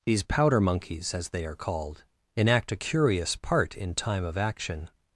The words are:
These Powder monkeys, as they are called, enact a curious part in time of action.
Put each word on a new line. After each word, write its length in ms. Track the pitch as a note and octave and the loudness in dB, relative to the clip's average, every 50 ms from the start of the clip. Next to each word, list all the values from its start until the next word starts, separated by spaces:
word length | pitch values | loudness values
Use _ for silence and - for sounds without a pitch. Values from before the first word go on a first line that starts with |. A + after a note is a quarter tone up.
| _ | _
These 180 | A#2+ A2+ G#2 - | 2 0 0 0
Powder 360 | - - - D3+ D3+ C3+ A2+ | 0 2 4 4 4 6 6
monkeys, 540 | G2+ F2+ F2+ F2+ - - E2 D#2+ F2 - - | 4 4 2 0 -2 -6 -10 -8 -6 -6 -6
as 160 | F2+ E2 - | -6 -6 -6
they 160 | - F2 E2 | -6 -6 -6
are 100 | D#2 D2+ | -6 -8
called, 500 | - - - F2 D#2+ D2+ D2+ D2+ - - _ _ _ _ _ _ | -6 -6 -4 -4 -4 -6 -8 -10 -14 -18 _ _ _ _ _ _
enact 360 | - A2 A2+ A#2+ A#2 - - | 2 4 6 4 4 2 -2
a 40 | A2 | -6
curious 600 | - - - - D#3+ D3+ B2+ G2 F2 E2 - - | -6 -4 -2 2 4 4 4 4 2 0 -2 -6
part 420 | - - - F3 D#3 F#2+ - - | -6 -2 0 2 2 2 0 -2
in 160 | - G2+ F2+ E2+ | -6 -6 -4 -4
time 300 | - - A2+ G#2 F#2+ F2+ | -4 -2 -2 -2 -2 -2
of 120 | E2+ E2+ | -2 -2
action. 540 | G2 G#2 A2 G#2+ - - - E2+ D#2 D#2 - _ _ _ _ _ | 0 -2 -2 -2 -4 -6 -6 -6 -6 -8 -12 _ _ _ _ _